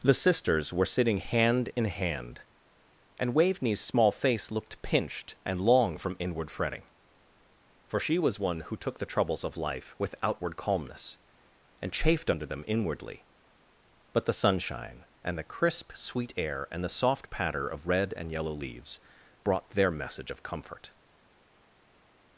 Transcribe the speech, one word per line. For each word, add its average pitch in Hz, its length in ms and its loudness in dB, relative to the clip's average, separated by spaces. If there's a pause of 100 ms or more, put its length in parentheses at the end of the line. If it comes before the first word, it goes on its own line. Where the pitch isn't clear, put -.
The 131 120 8
sisters 82 580 4
were 90 120 4
sitting 113 340 2
hand 117 560 2
in 117 100 2
hand, 80 560 -4 (760)
and 123 160 -2
Waveney's 151 440 2
small 113 320 4
face 120 380 -2
looked - 320 -6
pinched - 540 -2 (100)
and 92 160 -2
long 113 380 4
from 92 180 -4
inward 82 320 -4
fretting, - 320 -4 (1040)
for 107 140 -2
she 156 180 2
was 147 220 2
one 87 220 0
who 107 160 -6
took - 200 -6
the - 80 -6
troubles 80 380 0
of 80 180 -4
life 71 380 -4
with 98 240 -2
outward 90 340 -2
calmness, - 600 -4 (640)
and 95 100 -4
chafed - 380 2
under 76 160 0
them 71 200 -8
inwardly; 82 600 -2 (880)
but 120 100 2
the - 160 0
sunshine, 64 640 0 (180)
and 87 160 -4
the 78 60 -8
crisp, - 520 -2
sweet - 420 -4
air 71 340 -4
and 90 100 -4
the 87 140 -2
soft - 340 0
patter 73 380 -2
of 76 180 -8
red 95 300 2
and 82 160 -8
yellow 80 220 -2
leaves, 69 480 -8 (420)
brought 95 280 0
their 95 200 4
message 73 400 -6
of - 140 -12
comfort. - 480 -10 (1500)